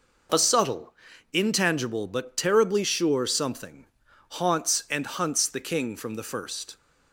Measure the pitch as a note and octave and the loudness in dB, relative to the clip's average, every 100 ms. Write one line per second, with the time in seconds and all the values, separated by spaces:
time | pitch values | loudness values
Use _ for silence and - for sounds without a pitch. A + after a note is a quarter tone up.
0 | _ _ _ D#3+ - A#3+ D3+ F2+ - _ | _ _ _ 2 4 4 2 -2 -8 _
1 | - - _ E3 G#3+ G#3 F3+ D#3 B2 A2+ | -20 -20 _ 0 2 2 2 2 -2 -4
2 | G2+ A#2 B2+ - F3+ G#3+ G#3 G#3 G3 - | -2 -4 -4 -2 4 4 4 2 0 0
3 | E3+ C3+ B2 - C#3 A#2 F#2 C#2+ - _ | 2 2 0 0 -2 -6 -14 -18 -20 _
4 | _ _ _ - F3+ D#3+ - - - D3 | _ _ _ -2 2 2 2 -2 -2 -4
5 | C3+ - E3+ C#3 - C3 - E3 B2 G2+ | -4 -2 -2 0 -2 -4 -4 -2 -2 -6
6 | A#2 A2 - A#2+ - - - - _ _ | -8 -8 -6 -8 -6 -10 -12 -18 _ _
7 | _ | _